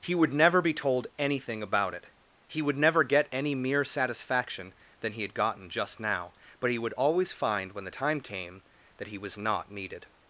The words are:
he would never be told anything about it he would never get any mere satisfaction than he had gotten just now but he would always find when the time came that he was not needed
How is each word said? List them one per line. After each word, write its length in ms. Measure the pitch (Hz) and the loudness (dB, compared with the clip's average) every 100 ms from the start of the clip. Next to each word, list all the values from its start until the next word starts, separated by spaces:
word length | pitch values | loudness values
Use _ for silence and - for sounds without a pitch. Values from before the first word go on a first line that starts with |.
he 140 | - | 0
would 180 | 175 151 | 2 2
never 280 | 143 165 180 | 6 6 6
be 100 | 170 | 2
told 360 | 147 139 127 123 - | 0 2 0 -2 -2
anything 440 | 143 139 127 110 | 0 0 -4 -6
about 320 | 104 104 98 | 0 2 2
it 120 | 87 - _ _ _ _ | -4 -14 _ _ _ _
he 140 | 151 | -2
would 160 | 147 139 | 0 4
never 260 | 156 160 | 4 4
get 240 | 131 139 147 | 4 4 4
any 220 | 131 147 | -2 -2
mere 300 | 135 127 143 | 0 2 0
satisfaction 880 | 139 143 127 117 - 127 120 - 92 - - _ | 0 0 -2 -2 0 0 0 -10 -12 -16 -20 _
than 100 | 110 | -6
he 100 | 107 | -4
had 120 | 101 | -6
gotten 340 | 113 107 101 92 | 0 0 0 -8
just 320 | 117 101 - | -4 -4 -4
now 320 | 110 95 87 - - - | -2 -2 -4 -14 -20 -4
but 120 | 123 | -2
he 80 | 120 | 0
would 160 | 113 | -2
always 400 | 110 139 170 180 | 2 2 2 0
find 400 | - 123 104 95 | -2 0 0 -4
when 120 | 98 | -8
the 60 | 95 | -10
time 320 | - 139 156 | -4 -2 -2
came 420 | - 98 87 95 _ _ - - | -4 -10 -10 -14 _ _ -20 -14
that 100 | 110 | -10
he 100 | 101 | -8
was 200 | 101 104 | -8 -4
not 340 | 107 98 92 | -2 -2 -4
needed 360 | 101 92 90 - _ | -12 -10 -12 -16 _